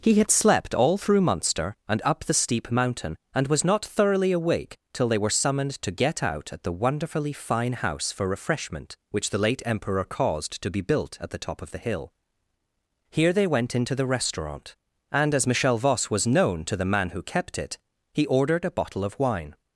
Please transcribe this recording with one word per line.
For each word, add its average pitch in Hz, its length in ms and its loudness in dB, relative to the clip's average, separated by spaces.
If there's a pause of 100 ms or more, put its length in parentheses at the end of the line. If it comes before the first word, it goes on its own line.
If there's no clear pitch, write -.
He 226 140 6
had 208 160 4
slept - 420 4
all 151 240 4
through 202 240 4
Munster, 98 540 0 (120)
and 104 160 0
up - 220 0
the 160 80 0
steep - 380 0
mountain, 120 440 -2 (200)
and 135 120 2
was 147 160 2
not 196 220 2
thoroughly 196 460 2
awake 165 440 0 (180)
till 123 140 2
they 113 120 2
were 107 100 2
summoned 139 540 0
to 101 80 -4
get 127 320 0
out 76 280 -4
at - 120 -12
the 92 80 -2
wonderfully 147 640 -2
fine 120 400 -2
house 85 380 -4
for 98 160 -2
refreshment 95 720 -4 (140)
which - 180 -2
the - 80 -2
late 110 260 0
Emperor 101 400 -2
caused 90 600 -2
to 101 80 -2
be 98 100 -2
built 95 400 -2
at 85 80 -10
the - 80 -8
top - 240 -8
of - 80 -12
the - 80 -10
hill. 87 340 -6 (1000)
Here 165 200 2
they 196 140 2
went 127 300 0
into 123 180 0
the 131 140 0
restaurant, 82 680 -4 (360)
and 147 240 2
as 131 100 2
Michel 127 320 2
Voss 123 320 0
was 104 160 0
known 117 400 2
to - 100 -2
the 92 100 -2
man 95 240 0
who 87 120 -8
kept - 380 -6
it, - 180 -8 (340)
he 147 140 0
ordered 139 400 2
a - 60 -2
bottle 95 340 -4
of 101 140 -8
wine. 95 360 -2 (200)